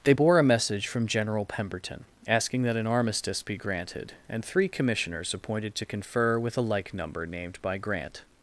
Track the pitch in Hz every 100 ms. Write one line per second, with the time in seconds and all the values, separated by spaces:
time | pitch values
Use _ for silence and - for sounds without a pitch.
0 | - 135 156 175 139 117 - 101 - 120
1 | 117 113 107 107 101 - 101 90 - -
2 | - _ - 113 - 127 123 113 110 120
3 | 117 104 - 95 - 98 101 90 90 -
4 | - - - 113 - 185 190 - 131 107
5 | - 82 87 92 - 107 107 - 110 107
6 | - 120 117 117 117 127 117 104 - 98
7 | 80 85 82 87 87 - 95 98 104 95
8 | 69 - - _